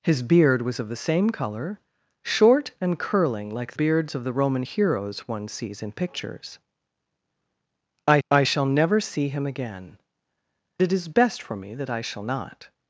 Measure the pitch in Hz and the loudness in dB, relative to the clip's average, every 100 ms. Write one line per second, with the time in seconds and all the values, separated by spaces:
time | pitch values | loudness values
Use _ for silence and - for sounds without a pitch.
0 | - 139 120 170 151 127 120 123 107 117 | 2 0 4 6 6 4 0 -4 -6 -4
1 | - 160 214 214 113 107 160 208 _ _ | -2 0 0 -2 -6 -6 -8 -10 _ _
2 | _ _ - - 220 269 285 _ 180 170 | _ _ -8 6 8 8 2 _ -2 -2
3 | - 202 156 110 104 113 120 - 151 160 | 0 2 2 0 -6 -8 -8 -2 2 2
4 | 156 139 120 123 139 131 127 - 202 110 | 0 -6 -4 0 0 0 -2 0 2 2
5 | 101 101 - 110 107 - 107 104 107 - | -2 -8 -8 -6 -6 -8 -10 -8 -10 -6
6 | 113 - 113 - - - _ _ _ _ | -6 -6 -10 -12 -16 -20 _ _ _ _
7 | _ _ _ _ _ _ _ _ _ _ | _ _ _ _ _ _ _ _ _ _
8 | - 147 - 143 135 156 135 139 165 214 | 2 2 4 2 4 0 2 2 2 0
9 | - - 143 143 143 139 120 95 90 104 | -2 -4 -4 -4 -6 -6 -10 -10 -16 -20
10 | _ _ _ _ _ _ _ - 185 190 | _ _ _ _ _ _ _ -2 0 0
11 | 170 190 240 - - 101 98 120 135 117 | 0 2 2 0 -10 -10 -10 -10 -6 -6
12 | 117 - 107 131 95 - - _ | -6 -8 -6 -4 -6 -14 -20 _